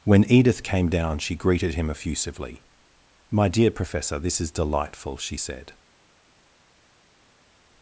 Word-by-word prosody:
When 105 Hz, 0 st, +7 dB
Edith 125 Hz, -1 st, +6 dB
came 90 Hz, -5 st, 0 dB
down 80 Hz, -3 st, -1 dB
she -, -, -4 dB
greeted 90 Hz, -2 st, 0 dB
him 85 Hz, -2 st, -2 dB
effusively. 75 Hz, -1 st, -6 dB, 0.7 s
"My 105 Hz, -1 st, +3 dB
dear 110 Hz, +5 st, +4 dB
Professor, 75 Hz, -, -5 dB
this 90 Hz, +4 st, -1 dB
is 85 Hz, -3 st, -4 dB
delightful," 75 Hz, -3 st, -4 dB
she -, -, -7 dB
said. -, -, -8 dB
90 Hz, 125 wpm, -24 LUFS, 80-105 Hz, 0.7 s, When